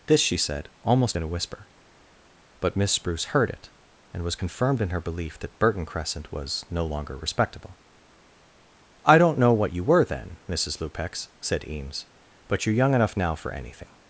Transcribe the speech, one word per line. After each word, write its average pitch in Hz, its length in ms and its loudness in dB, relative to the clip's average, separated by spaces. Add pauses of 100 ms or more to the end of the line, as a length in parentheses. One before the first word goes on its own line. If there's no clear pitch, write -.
This 151 140 6
she - 160 0
said 73 320 -4 (140)
almost 120 340 2
in 82 60 -2
a 78 60 -6
whisper; - 400 -8 (920)
but 87 160 0
Miss 98 160 0
Spruce - 420 -4
heard 127 160 4
it, - 200 -14 (420)
and 87 100 -6
was 85 140 -4
confirmed 123 480 -2
in 92 80 -2
her 87 100 -4
belief 85 400 -8
that - 180 -12
Burton 101 280 2
Crescent - 480 -8
was 71 360 -8
no 85 160 -2
longer 73 300 -6
respectable. - 640 -6 (1300)
"I 254 120 10
don't 170 200 6
know 120 160 6
what 104 180 2
you 90 140 -4
were 156 180 6
then, 80 320 -6 (120)
Missus - 340 -6
Lupex," - 480 -8 (100)
said - 260 -4
Eames; 71 420 -10 (420)
"but 101 160 -2
you're 110 100 2
young 135 180 4
enough 117 220 2
now 82 200 0
for - 160 -10
anything." 62 360 -12 (220)